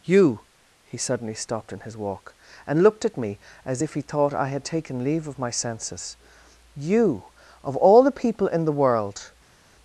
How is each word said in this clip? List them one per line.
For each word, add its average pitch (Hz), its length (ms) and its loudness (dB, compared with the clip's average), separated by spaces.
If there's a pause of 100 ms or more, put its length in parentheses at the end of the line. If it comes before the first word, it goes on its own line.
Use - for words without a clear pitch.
"You!" 160 420 4 (380)
He - 140 -16
suddenly 117 380 -4
stopped - 360 -8
in 98 100 -12
his 113 140 -16
walk, 101 380 -8 (320)
and 151 160 0
looked 214 240 4
at 214 140 -4
me 104 180 -6 (260)
as 131 200 -4
if 156 100 -6
he 151 80 -6
thought 143 320 0
I 135 160 -2
had 139 160 -6
taken 143 400 -6
leave 156 240 -4
of 135 100 -12
my 123 120 -4
senses. - 680 -8 (580)
"You, 165 580 0 (300)
of 135 140 -6
all 208 260 8
the 269 100 4
people 214 360 -2
in 165 160 0
the 147 160 0
world!" 113 540 0 (500)